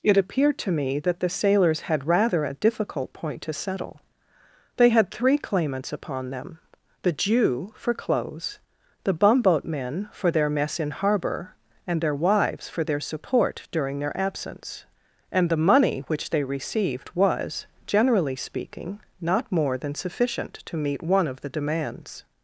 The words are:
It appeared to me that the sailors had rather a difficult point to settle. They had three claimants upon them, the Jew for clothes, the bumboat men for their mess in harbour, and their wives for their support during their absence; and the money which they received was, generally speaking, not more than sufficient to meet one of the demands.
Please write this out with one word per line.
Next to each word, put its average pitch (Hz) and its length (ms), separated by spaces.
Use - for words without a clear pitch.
It 202 140
appeared 269 420
to - 120
me 143 280
that 175 200
the 175 100
sailors 190 520
had 143 260
rather 180 360
a 143 120
difficult - 580
point - 300
to 156 100
settle. - 480
They 240 120
had 226 220
three 262 260
claimants 147 560
upon 131 380
them, 131 280
the 175 80
Jew 196 640
for - 180
clothes, - 680
the 190 100
bumboat 208 500
men 156 480
for - 200
their 151 180
mess 147 300
in 147 120
harbour, 185 640
and 170 160
their 151 140
wives 165 540
for - 140
their 147 160
support - 720
during 139 280
their 143 180
absence; - 680
and 180 180
the 165 80
money 165 440
which - 280
they 147 140
received 139 720
was, - 520
generally 202 500
speaking, - 680
not 180 300
more 143 260
than 143 180
sufficient - 580
to 165 120
meet 147 240
one 175 260
of 131 140
the 143 80
demands. 147 720